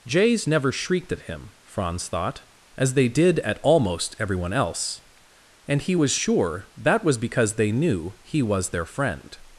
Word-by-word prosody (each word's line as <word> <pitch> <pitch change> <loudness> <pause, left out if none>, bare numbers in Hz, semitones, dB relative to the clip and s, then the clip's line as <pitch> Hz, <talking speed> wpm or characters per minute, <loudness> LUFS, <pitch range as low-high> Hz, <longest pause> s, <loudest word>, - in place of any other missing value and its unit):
Jays 210 - +3
never 150 -3 +2
shrieked 180 +5 -2
at - - -5
him, - - -12
Franz 85 0 -5
thought, - - -5 0.3
as 130 0 +1
they 135 -3 +5
did 160 +7 +4
at 105 -2 -3
almost 130 - +3
everyone 95 -5 -3
else, - - -1 0.7
and 140 0 +1
he 180 +6 -1
was 150 -6 +3
sure 225 +1 0
that 225 -1 +2
was 145 -6 +3
because 110 -2 0
they 105 -2 +1
knew 110 - -1
he 155 -3 -1
was 95 -5 0
their 85 -3 -4
friend. - - -5
130 Hz, 170 wpm, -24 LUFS, 105-160 Hz, 0.7 s, they